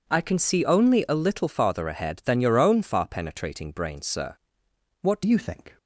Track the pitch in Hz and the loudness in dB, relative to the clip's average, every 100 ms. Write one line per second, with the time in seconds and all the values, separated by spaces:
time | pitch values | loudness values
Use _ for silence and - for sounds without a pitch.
0 | _ 160 - 185 - 185 139 180 247 247 | _ -2 0 -2 0 0 2 4 4 4
1 | - 156 170 208 160 - 107 90 80 78 | 2 0 -2 -2 -4 0 0 0 -6 -4
2 | 80 80 - 123 123 113 170 226 190 95 | -6 -4 -2 0 4 4 4 2 0 -2
3 | 85 - 80 - 82 - 76 76 82 71 | -2 -6 -8 -8 -10 -8 -10 -6 -6 -6
4 | - - 71 - _ _ _ _ _ _ | -8 -6 -8 -12 _ _ _ _ _ _
5 | 180 208 196 233 - - - _ | -2 0 2 2 0 -12 -18 _